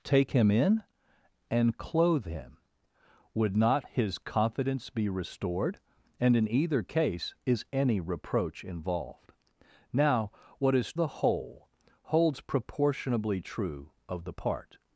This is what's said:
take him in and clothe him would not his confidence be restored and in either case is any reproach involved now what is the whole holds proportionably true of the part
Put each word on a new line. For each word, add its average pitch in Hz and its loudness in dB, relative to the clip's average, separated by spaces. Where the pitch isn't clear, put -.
take 139 2
him 113 6
in 165 4
and 117 2
clothe 160 2
him 76 -8
would 107 0
not 117 2
his 107 -2
confidence 123 -2
be 107 -2
restored 92 -4
and 123 4
in 110 2
either 135 0
case 107 -4
is 123 0
any 131 0
reproach 87 -4
involved 87 -8
now 131 0
what 135 2
is 123 0
the 165 0
whole 87 -4
holds 160 2
proportionably 120 -2
true 76 -6
of 90 -6
the 87 -8
part - -6